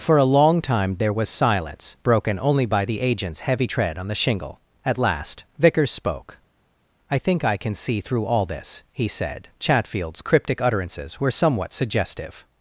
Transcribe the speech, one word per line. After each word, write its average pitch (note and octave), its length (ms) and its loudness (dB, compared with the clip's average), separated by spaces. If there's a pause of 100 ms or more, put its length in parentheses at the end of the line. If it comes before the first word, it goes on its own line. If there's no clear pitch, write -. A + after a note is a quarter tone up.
For D#3+ 160 4
a C3 160 4
long D#3 300 6
time G2 320 0
there G#2+ 180 0
was G#2+ 160 0
silence, F#2+ 760 0
broken G#2+ 340 2
only C#3 280 2
by G2+ 180 2
the G#2+ 160 -4
agent's G#2 400 -2
heavy C3 260 0
tread F2+ 340 -2
on F#2 100 -8
the G#2+ 60 -4
shingle F#2+ 460 -2 (240)
at B2+ 140 0
last F#2+ 460 -2 (140)
Vickers D#3 320 4
spoke. - 460 -6 (720)
"I C#3 100 0
think F3 260 0
I G#2+ 100 2
can G#2+ 180 -4
see G#2+ 280 -2
through A2+ 240 -2
all A2 180 2
this," - 480 -6
he A2+ 160 -2
said. - 400 -4 (120)
"Chatfield's G#2 640 -2
cryptic - 380 2
utterances F#2+ 640 -2
were C3+ 100 2
somewhat A#2+ 400 0
suggestive. - 720 -4 (180)